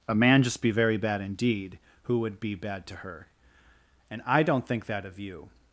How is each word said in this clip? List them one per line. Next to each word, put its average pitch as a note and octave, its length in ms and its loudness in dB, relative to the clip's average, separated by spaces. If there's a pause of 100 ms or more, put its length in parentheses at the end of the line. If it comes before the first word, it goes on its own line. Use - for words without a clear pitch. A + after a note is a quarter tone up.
"A A2 80 0
man B2+ 280 8
just A#2+ 180 -2
be A#2 100 2
very A2+ 260 2
bad G#2 240 -2
indeed G2 580 -4 (240)
who A#2+ 160 0
would G#2+ 200 -4
be G#2 160 -6
bad G2 320 -8
to G2 100 -14
her, F2 300 -14 (800)
and A2 160 -10
I C#3 180 4
don't D3 240 0
think A#2 180 -4
that G2+ 200 -6
of G2 140 -14
you. F2+ 300 -12 (240)